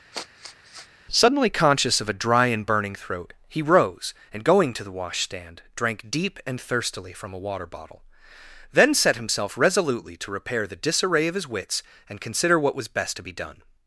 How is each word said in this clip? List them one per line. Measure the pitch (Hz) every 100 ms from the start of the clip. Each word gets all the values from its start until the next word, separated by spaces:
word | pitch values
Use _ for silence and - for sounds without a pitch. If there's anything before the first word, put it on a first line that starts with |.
| _ - - _ - - - - - _ -
Suddenly | - 233 285 233
conscious | - 156 139 - -
of | 107
a | 98
dry | 117 120 123
and | 110
burning | 101 107 101
throat, | 98 - 92 87 - _
he | 156
rose | 147 180 107 87 - - -
and | 107
going | 107 196 147
to | 110
the | 98
washstand | 92 90 - - 92 85 85 _
drank | - 117 107 107
deep | 147 190 -
and | - 127
thirstily | - 123 - - 92
from | 87 104
a | 95
water | 98 95
bottle; | 85 78 80 - - _ - - - - -
then | 147 254
set | 294 165
himself | 120 113 - 101 -
resolutely | 160 196 160 120 85 85
to | -
repair | 98 - 120 98
the |
disarray | 92 147 - 190 160 160
of |
his | 185 151
wits | 104 - - - - _
and | 104
consider | 120 107 170 170
what | 143
was | 135 113
best | 107 90 -
to |
be | 92
done. | 87 80 73 _ _